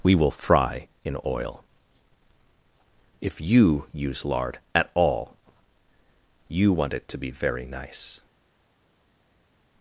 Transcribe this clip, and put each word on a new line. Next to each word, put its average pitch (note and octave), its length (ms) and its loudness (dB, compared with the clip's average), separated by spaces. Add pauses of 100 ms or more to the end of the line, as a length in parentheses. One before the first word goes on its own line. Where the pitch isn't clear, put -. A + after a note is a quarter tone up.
We F#2+ 120 6
will D#2 160 4
fry B1+ 560 0 (180)
in C#2+ 100 -6 (100)
oil. A#1+ 380 -6 (1600)
If - 180 -8
you E2 540 4
use C#2+ 320 -6
lard B1+ 320 -4 (160)
at E2 220 2
all C#2 400 0 (1120)
you F#2+ 240 2
want D2 200 -2
it B1+ 140 -10
to - 100 -10
be C2+ 140 -10
very B1+ 340 -6
nice. C2 560 -12 (1600)